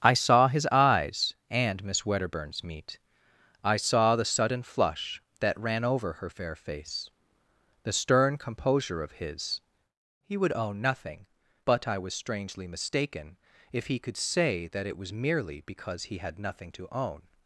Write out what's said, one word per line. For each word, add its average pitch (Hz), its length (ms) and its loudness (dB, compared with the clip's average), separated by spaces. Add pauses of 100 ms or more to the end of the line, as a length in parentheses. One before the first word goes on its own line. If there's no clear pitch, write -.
I 123 120 10
saw 127 320 8
his 143 240 0
eyes 123 640 4 (160)
and 104 320 -2
Miss 98 240 -4
Wedderburn's 85 560 -4
meet; 80 340 -12 (640)
I 107 140 4
saw 113 380 6
the 117 100 0
sudden 123 380 0
flush - 580 0 (200)
that 104 180 0
ran 113 240 -2
over 120 300 0
her 87 160 -10
fair 82 280 -8
face; - 540 -8 (720)
the 110 80 -4
stern 135 460 2
composure 117 680 -2
of - 160 -10
his. - 420 -6 (640)
He 202 140 -6
would 190 160 2
own 104 280 -2
nothing; 110 460 -4 (380)
but 117 200 4
I 101 140 -2
was 92 160 -6
strangely 98 540 -6
mistaken 87 720 -4 (340)
if 117 160 -4
he 127 120 -2
could - 200 -8
say 104 480 0
that 98 200 -6
it - 120 -6
was 95 160 -10
merely 113 480 -2
because 90 400 -10
he 98 160 -8
had 87 200 -8
nothing 95 340 -8
to 92 180 -14
own. 120 320 -6 (220)